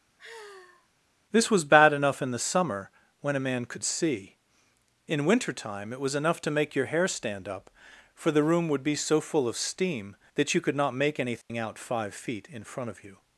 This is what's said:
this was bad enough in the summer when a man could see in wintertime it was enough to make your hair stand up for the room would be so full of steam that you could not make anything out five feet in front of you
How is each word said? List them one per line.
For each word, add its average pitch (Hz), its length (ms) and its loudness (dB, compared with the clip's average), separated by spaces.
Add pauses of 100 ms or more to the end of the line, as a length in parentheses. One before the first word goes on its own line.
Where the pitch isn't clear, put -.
(1300)
this 226 200 4
was 180 140 4
bad 151 280 10
enough 143 300 0
in 131 80 -2
the 120 80 -4
summer 110 500 -2 (320)
when 143 140 -2
a 135 60 0
man 127 260 -2
could - 180 -12
see 110 520 -2 (720)
in 147 200 0
wintertime 120 680 -2
it 131 80 -10
was 139 140 -2
enough 156 260 0
to 151 160 -2
make 151 180 0
your 131 120 0
hair 165 200 0
stand 101 400 -6
up 98 220 -10 (460)
for - 160 0
the 147 120 4
room 170 260 2
would 139 140 0
be 147 120 0
so 156 260 2
full 143 260 0
of 110 80 -2
steam 117 600 -4 (200)
that 147 180 0
you 170 60 2
could 143 140 -2
not 139 200 0
make 147 240 0
anything 120 400 -6
out 110 180 -6
five 110 380 -6
feet - 360 -10
in 113 140 -14
front 123 240 -10
of - 160 -14
you 98 140 -20 (200)